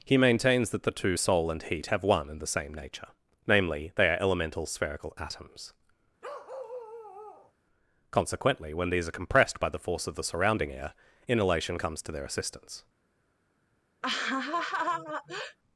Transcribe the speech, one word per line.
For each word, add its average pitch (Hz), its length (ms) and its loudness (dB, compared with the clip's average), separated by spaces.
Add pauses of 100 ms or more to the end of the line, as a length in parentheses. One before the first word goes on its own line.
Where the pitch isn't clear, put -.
He 135 120 6
maintains 127 540 6
that 104 120 -4
the 113 80 2
two 92 260 0
soul 85 360 4
and 80 100 -4
heat 80 260 -4
have 95 160 0
one 90 260 4
and 76 120 -10
the 76 60 -8
same 76 260 -4
nature, 76 360 -12 (380)
namely 85 480 4
they 98 120 6
are 85 140 2
elemental 82 460 0
spherical 76 500 -6
atoms. - 560 -12 (2500)
Consequently, - 640 0
when 90 160 0
these 87 180 2
are - 80 -8
compressed 113 420 2
by 82 100 0
the 80 100 -6
force - 280 -4
of 85 80 -6
the 80 80 -6
surrounding 87 500 0
air, 67 200 -10 (360)
inhalation 92 500 2
comes 82 260 -4
to - 100 -10
their 71 120 -6
assistance. - 600 -8 (3000)